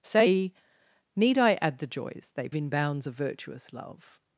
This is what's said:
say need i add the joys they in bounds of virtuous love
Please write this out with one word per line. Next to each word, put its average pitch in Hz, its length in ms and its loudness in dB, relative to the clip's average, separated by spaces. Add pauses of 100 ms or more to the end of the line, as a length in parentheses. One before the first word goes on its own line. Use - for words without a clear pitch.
say 190 500 4 (600)
need 240 220 4
i 233 240 4
add 147 160 0
the 151 80 -6
joys - 480 -10
they 123 220 -6
in 147 160 -4
bounds 147 360 -2
of 131 80 -8
virtuous - 600 -8
love - 480 -18 (160)